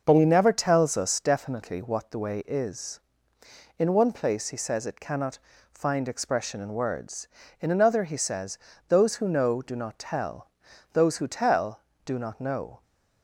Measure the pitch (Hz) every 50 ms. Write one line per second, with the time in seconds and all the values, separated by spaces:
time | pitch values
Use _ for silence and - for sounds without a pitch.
0 | _ - 151 156 156 160 165 180 196 233 220 - - 185 170 165 160 151 - 107
1 | 92 - - - _ 147 143 139 - - 127 113 - - 92 90 95 117 113 107
2 | - _ - 113 107 107 104 104 - - 143 139 131 104 85 - - - - -
3 | _ _ _ _ _ _ _ _ - - - - - _ _ _ 165 170 185 202
4 | 233 247 - - - 127 107 107 - - - 120 - - 123 110 123 117 - _
5 | - - 147 139 139 135 - - _ _ _ _ _ _ _ - - 143 143 139
6 | 131 127 120 - - _ 135 117 - - - 104 101 104 107 117 123 113 90 65
7 | 57 50 - - - _ _ - - - _ _ - 160 175 190 214 226 226 220
8 | 196 151 156 127 - - 107 95 95 98 - _ - - - _ _ _ 170 185
9 | 214 226 - - 220 190 160 143 127 123 120 123 120 - 127 120 117 110 - _
10 | - - - 143 110 80 58 - - _ _ _ _ - - - _ _ _ 160
11 | 165 165 151 - 147 131 - - 233 247 139 87 92 107 110 _ _ _ _ _
12 | _ - 131 123 120 110 104 _ 127 135 135 117 73 60 - - _ _ _ _
13 | _ _ _ _